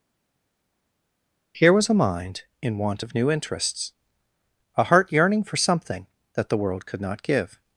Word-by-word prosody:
Here 165 +2 +8
was 210 +2 +4
a 225 - +3
mind 95 - -1 0.2
in 115 -5 -3
want 105 0 -4
of 110 - -10
new 120 +4 +1
interests, 155 0 -3 0.8
a - - +2
heart 185 +1 +5
yearning 180 +8 +3
for 165 - -10
something 150 - -1 0.3
that - - -4
the 115 - 0
world 95 -3 -5
could - - -9
not 100 +1 -7
give. - - -2
120 Hz, 155 wpm, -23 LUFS, -, 0.8 s, Here